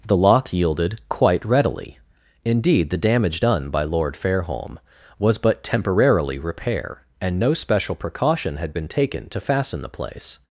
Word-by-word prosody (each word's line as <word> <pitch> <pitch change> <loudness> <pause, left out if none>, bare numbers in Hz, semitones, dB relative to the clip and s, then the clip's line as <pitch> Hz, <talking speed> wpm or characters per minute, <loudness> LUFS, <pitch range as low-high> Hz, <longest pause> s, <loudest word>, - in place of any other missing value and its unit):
The 100 - +3
lock 100 +8 +5
yielded 85 +4 0
quite - - +2
readily. - - 0 0.4
Indeed, 115 - +2
the 90 - -1
damage 110 -7 +1
done 85 -13 +1
by 75 +1 0
Lord 75 -2 -2
Fairholme 95 -2 -3 0.4
was 110 +2 +3
but 110 -1 +1
temporarily 70 -1 +2
repair, 85 +4 -5 0.2
and 90 -1 -2
no 125 +9 +3
special 110 -10 0
precaution 70 - -2
had 80 -1 -7
been 80 -2 -6
taken 140 - -2
to - - -5
fasten 135 - -1
the 65 - -9
place. - - -7
90 Hz, 155 wpm, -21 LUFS, 80-115 Hz, 0.4 s, lock